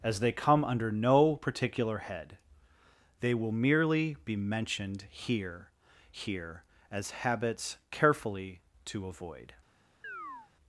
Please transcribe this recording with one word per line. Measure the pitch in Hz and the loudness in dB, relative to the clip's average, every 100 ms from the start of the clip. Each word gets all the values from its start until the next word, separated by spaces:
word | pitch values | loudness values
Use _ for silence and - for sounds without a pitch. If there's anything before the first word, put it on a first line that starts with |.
As | 113 101 | -2 0
they | 117 | 0
come | - - 151 | 2 4 4
under | 143 123 113 | 4 -2 -2
no | 107 120 135 156 | 0 6 8 8
particular | 147 - - 127 - 113 104 | 4 -4 -2 -2 0 -2 -2
head, | - 90 76 - _ - _ _ _ _ _ _ | -6 -10 -10 -20 _ -20 _ _ _ _ _ _
they | 120 | 0
will | 120 110 | 0 0
merely | 113 131 151 160 156 160 143 - | 2 4 4 4 2 0 -4 -4
be | 104 | -2
mentioned | 101 110 113 - 98 98 104 | 0 -2 -2 -4 -6 -8 -10
here | - - 113 92 87 - _ _ - - | -12 -2 -2 -2 -10 -18 _ _ -20 -20
here, | - - 92 82 85 _ _ _ | -10 -6 -6 -6 -12 _ _ _
as | 104 101 | -8 -6
habits | - 123 117 117 110 - - _ | -2 -2 0 -2 -4 -10 -12 _
carefully | - 151 143 113 98 95 92 _ _ | 4 4 4 -2 -6 -10 -12 _ _
to | - 107 92 | -10 -8 -8
avoid. | 87 87 67 60 - _ _ _ _ 1077 1077 1077 988 831 _ | -10 -12 -12 -18 -20 _ _ _ _ -14 -12 -12 -14 -20 _